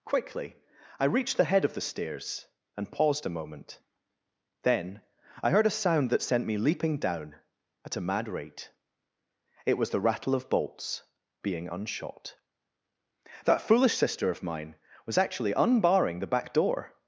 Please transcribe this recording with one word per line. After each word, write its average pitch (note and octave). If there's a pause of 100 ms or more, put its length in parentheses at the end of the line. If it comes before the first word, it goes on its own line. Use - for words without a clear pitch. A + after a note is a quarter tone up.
Quickly, - (440)
I C3+
reached F3
the -
head F3
of C#3+
the G2+
stairs, - (300)
and G#2
paused D3+
a F2
moment. D#2 (840)
Then, G2+ (400)
I A#2+
heard G#3
a G#3
sound D#3
that A#2
sent A#2+
me G#2+
leaping D#3
down, E2 (500)
at -
a G#2
mad G2
rate D#2 (920)
it A#2
was A#2
the G#2
rattle A2
of B2+
bolts - (380)
being E2+
unshot. - (1080)
That -
foolish A#3+
sister G#2+
of -
mine D#2+ (280)
was A2+
actually -
unbarring F3
the F#2+
back -
door. E3+ (120)